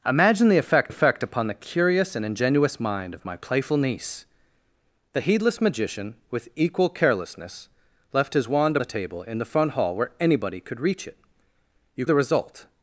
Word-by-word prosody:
Imagine 210 - +5
the 190 - +6
effect 150 - +3
effect - - +2
upon 115 -2 -3
the - - -4
curious 180 - +1
and 110 - -3
ingenuous 135 +6 +1
mind 100 -5 -4
of - - -17
my 90 -1 -8
playful 135 - -1
niece! 130 -6 -3 0.9
The - - -2
heedless 220 +4 +1
magician, 110 - -2 0.2
with 120 -2 -6
equal 170 +3 +1
carelessness, - - -2 0.5
left 135 0 +1
his 140 -6 +1
wand 145 +3 +2
the 125 - -3
table 90 -6 -7
in 115 +4 -9
the 115 - -3
front 155 +6 0
hall, 90 -9 -1
where 120 +6 -3
anybody 135 - +1
could 115 - -11
reach 185 +4 -2
it. - - -16 0.8
You 125 - -5
the 155 +3 +3
result. 140 -3 0
135 Hz, 175 wpm, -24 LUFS, 110-165 Hz, 0.9 s, the